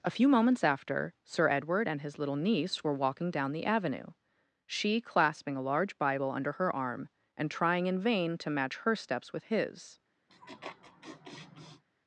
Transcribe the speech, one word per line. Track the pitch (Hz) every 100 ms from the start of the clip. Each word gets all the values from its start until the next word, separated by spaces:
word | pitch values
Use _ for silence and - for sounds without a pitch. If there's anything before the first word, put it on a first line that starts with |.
A | 180
few | - 262
moments | 254 233 247
after, | 156 139 - 139 160 _
Sir | _ - 156
Edward | 139 151 190 226
and | 147
his | 147 143
little | 143 143
niece | 180 202 170 -
were | 156
walking | 139 135 131 175
down | 160 139
the | 165 185
avenue, | 220 170 113 - - _ _ _ _ _
she | - 208 226
clasping | - 185 156 151 - 135
a |
large | 131 147 190 -
Bible | 143 135 135
under | 131 139
her | 143 185
arm, | 135 127 117 - _ _ -
and | 156
trying | - 170 180 185
in | 185
vain | 214 208 170 170
to | 160
match | 147 131 -
her | - 220
steps | - 123 -
with | 165
his. | - 214 - - - - _ _ _ _ - - - - - _ - - - - - - - - _ _